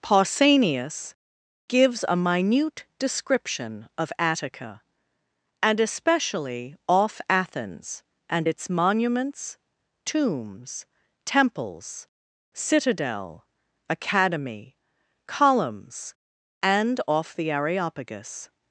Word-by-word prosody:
Pausanias 195 - +3 0.5
gives 250 -2 +4
a - - +2
minute 190 +13 +1
description 130 - -3
of 165 -1 -3
Attica, 165 -1 -3 0.8
and 215 +1 +4
especially 155 - -1
off 195 +4 +3
Athens 175 - -2 0.3
and 165 -1 0
its 160 +3 -3
monuments, 235 +10 0 0.5
tombs, 130 - -3 0.4
temples, 275 -4 -1 0.5
citadel, 145 - -1 0.4
academy, 160 - -1 0.5
columns, 235 - +1 0.5
and 210 +6 +2
off 155 +1 -1
the 160 -2 -3
Areopagus. 145 - -4
180 Hz, 75 wpm, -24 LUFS, -, 0.8 s, gives